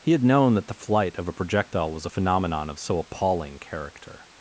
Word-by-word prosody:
He 160 - +4
had 165 - +3
known 130 -2 +6
that 100 - -1
the - - -7
flight 105 -3 0
of 85 - -7
a 85 - -5
projectile 90 -3 -1
was 80 0 -9
a - - -4
phenomenon 90 -5 -1
of 75 - -10
so - - -2
appalling 85 -7 -2
character. - - -13
95 Hz, 220 wpm, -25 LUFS, 80-105 Hz, -, known